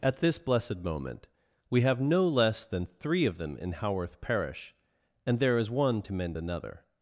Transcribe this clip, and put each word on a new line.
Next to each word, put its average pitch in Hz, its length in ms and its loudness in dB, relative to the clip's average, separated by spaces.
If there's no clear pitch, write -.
At 131 140 2
this 165 220 2
blessed 117 380 0
moment, 73 500 -4
we 123 120 4
have 127 200 2
no 170 260 4
less 117 380 2
than 90 200 -2
three 160 400 0
of 87 120 0
them 76 200 -6
in 87 160 -4
Haworth 95 480 -4
parish 95 540 -4
and 120 140 0
there 127 180 2
is 110 120 0
one 123 320 0
to - 120 -8
mend 87 240 -2
another. 82 480 -6